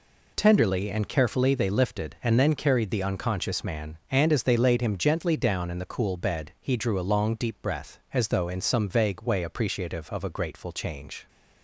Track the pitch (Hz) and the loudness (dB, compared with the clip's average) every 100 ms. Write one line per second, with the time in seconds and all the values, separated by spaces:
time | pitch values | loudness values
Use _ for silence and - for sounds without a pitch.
0 | _ _ _ - 214 202 104 92 101 107 | _ _ _ 2 6 6 4 2 0 -2
1 | 104 - 120 131 131 131 98 107 127 - | 0 2 2 2 2 2 2 2 2 0
2 | 80 - 120 113 143 151 143 127 104 107 | -8 -4 2 4 4 2 2 2 0 -2
3 | 95 95 120 98 - - 101 78 78 80 | -2 -2 -2 -2 -2 -4 -4 -6 -8 -12
4 | _ 135 160 147 - 120 127 120 120 95 | _ 0 2 2 2 2 4 2 0 0
5 | 147 160 180 151 113 92 87 87 90 - | 0 0 0 0 0 0 -2 -4 -6 -2
6 | 107 90 98 82 76 _ - 123 120 95 | -2 -2 -2 -4 -6 _ -4 -2 0 0
7 | 90 104 107 110 117 - 104 76 - - | 2 2 2 0 -4 -4 -4 -4 -8 -20
8 | _ 131 113 101 87 92 - 120 101 120 | _ -2 0 0 0 -2 -2 0 0 2
9 | 107 90 113 98 85 - 107 - 87 85 | 0 -2 -2 -2 -2 -2 -4 -2 -4 -6
10 | 78 98 90 82 82 - 90 - 95 71 | -6 -6 -6 -4 -6 -6 -10 -6 -6 -8
11 | 71 - - _ _ _ | -10 -14 -16 _ _ _